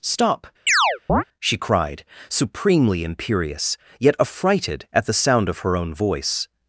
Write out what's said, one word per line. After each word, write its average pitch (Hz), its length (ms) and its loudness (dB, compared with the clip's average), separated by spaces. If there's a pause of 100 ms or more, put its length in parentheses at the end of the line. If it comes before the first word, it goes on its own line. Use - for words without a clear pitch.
"Stop!" - 440 -2 (920)
she - 180 -2
cried, 82 460 -2 (240)
supremely 117 760 2
imperious, 82 720 -4 (240)
yet 139 180 4
affrighted 160 720 0
at - 160 0
the 113 60 -2
sound 120 340 2
of 90 120 -4
her 90 180 0
own 85 180 -4
voice. 80 540 -4 (200)